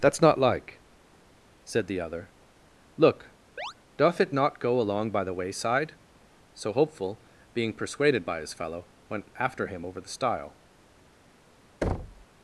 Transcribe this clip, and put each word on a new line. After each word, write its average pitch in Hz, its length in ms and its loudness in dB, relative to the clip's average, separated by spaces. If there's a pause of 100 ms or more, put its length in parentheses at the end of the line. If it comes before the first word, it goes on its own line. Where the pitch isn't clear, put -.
'That's 139 200 4
not 156 180 6
like,' 113 420 0 (800)
said 110 220 -2
the 92 140 -4
other; 85 320 -8 (680)
'look, - 360 4 (600)
doth 165 240 4
it 185 140 2
not 139 260 2
go 123 220 2
along 104 300 0
by 101 120 0
the 92 120 -4
wayside?' 117 580 -2 (640)
So 107 180 -4
Hopeful, 110 500 -2 (300)
being 113 220 -2
persuaded 117 500 0
by 82 160 -4
his 76 100 -10
fellow, 85 360 -8 (200)
went 104 280 -8
after 120 320 -4
him 87 180 -10
over 92 160 -10
the 87 80 -16
stile. 82 480 -4 (1900)